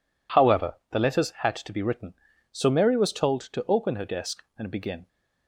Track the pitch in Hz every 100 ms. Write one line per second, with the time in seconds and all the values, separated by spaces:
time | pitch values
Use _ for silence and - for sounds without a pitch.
0 | _ _ - 151 131 98 85 - _ 113
1 | 123 170 151 - 117 - - 104 101 -
2 | 90 _ _ _ _ - 135 139 214 247
3 | 208 - 139 135 - - - 214 196 107
4 | 95 90 - - _ - 104 101 98 85
5 | 90 _ _ _